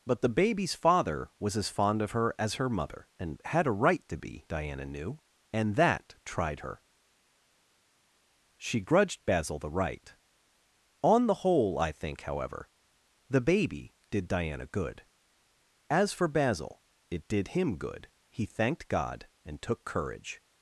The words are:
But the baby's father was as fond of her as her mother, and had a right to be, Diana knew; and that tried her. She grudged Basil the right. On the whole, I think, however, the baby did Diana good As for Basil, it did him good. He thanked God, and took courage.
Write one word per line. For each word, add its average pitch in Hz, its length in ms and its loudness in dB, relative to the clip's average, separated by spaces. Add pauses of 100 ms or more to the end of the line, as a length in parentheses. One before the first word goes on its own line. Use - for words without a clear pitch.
But 123 160 0
the 127 80 4
baby's 185 460 2
father 135 540 2 (100)
was 101 160 -2
as 104 140 0
fond 107 320 2
of 104 100 -2
her 113 280 2
as 110 160 -2
her 131 140 -2
mother, 92 380 -4 (120)
and 82 260 -6
had 160 220 2
a 127 40 2
right 127 360 2
to 80 100 -8
be, - 300 -12
Diana 73 380 -6
knew; 76 340 -8 (340)
and 107 220 0
that 143 400 2 (100)
tried 78 360 -4
her. - 240 -12 (1700)
She - 240 -4
grudged 180 460 2
Basil 82 320 0
the 76 100 -6
right. 80 460 -4 (880)
On 233 240 6
the - 180 0
whole, 120 320 4
I 78 140 2
think, 73 300 -8
however, 67 480 -6 (600)
the 127 120 4
baby 120 520 0 (160)
did 98 180 -2
Diana 78 380 -2
good 76 400 -6 (840)
As 190 220 2
for 175 140 0
Basil, 135 540 0 (300)
it 85 180 -8
did 101 200 0
him 165 280 0
good. - 320 -10 (220)
He 110 160 -4
thanked - 420 -2
God, 62 380 -2 (180)
and 76 160 -10
took - 240 -4
courage. - 580 -6 (200)